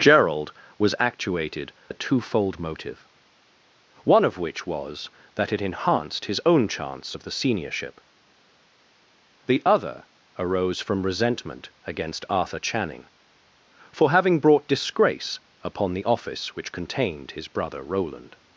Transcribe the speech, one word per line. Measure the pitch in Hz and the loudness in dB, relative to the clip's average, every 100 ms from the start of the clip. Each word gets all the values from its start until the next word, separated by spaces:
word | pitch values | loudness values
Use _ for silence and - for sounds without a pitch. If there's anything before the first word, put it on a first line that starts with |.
Gerald | 143 151 92 76 76 - - - | 8 8 6 0 -6 -12 -20 0
was | 104 - | 0 2
actuated | 123 - - 87 78 78 69 - _ | -2 -2 -4 -2 -4 -6 -10 -14 _
a | |
twofold | - - 131 - 113 98 85 | -10 0 0 2 0 0 -2
motive, | 82 78 - 57 _ _ _ _ _ _ _ _ _ - | -8 -6 -10 -12 _ _ _ _ _ _ _ _ _ -6
one | - 208 | 4 6
of | 156 92 | 6 0
which | 82 - | -6 -4
was, | - 78 71 76 - _ - | -6 -6 -6 -10 -14 _ -10
that | - 101 | -4 -2
it | 104 | 0
enhanced | 98 87 - 135 76 - - | -2 -2 0 0 -2 -10 -6
his | 101 | 0
own | 170 165 104 | 4 4 2
chance | - 71 65 - | -2 -8 -10 -12
of | - | -14
the | - | -10
seniorship. | - 135 104 71 - 67 - _ _ _ _ _ _ _ _ _ _ _ _ _ _ - | -4 -2 -2 -4 -8 -10 -14 _ _ _ _ _ _ _ _ _ _ _ _ _ _ 0
The | 131 | 2
other | 175 202 90 62 - _ _ - | 4 2 0 -10 -18 _ _ -4
arose | 90 92 92 90 | 0 2 0 -2
from | - 98 | -2 0
resentment | 95 90 117 120 82 65 - _ - | 0 0 0 0 -6 -12 -16 _ -10
against | 85 80 - - | -6 -6 -8 -2
Arthur | 95 85 82 | 0 0 -4
Channing, | - 113 87 62 - _ _ _ _ _ _ _ - | -4 -4 -4 -8 -18 _ _ _ _ _ _ _ -20
for | - 147 | 2 4
having | 175 185 165 | 6 4 6
brought | 151 147 - | 6 6 4
disgrace | 139 - - 208 - - - _ _ | -2 -2 2 2 2 -8 -12 _ _
upon | - - 98 | -10 -2 -2
the | 90 | 0
office | 104 117 - 65 - | 0 -2 -2 -10 -8
which | - - | -10 -10
contained | - 85 - 110 73 65 | -8 -6 -2 -4 -4 -12
his | - 80 | -12 -8
brother | 104 82 71 | -6 -6 -8
Roland. | 67 95 82 64 62 - _ | -4 -4 -4 -8 -18 -20 _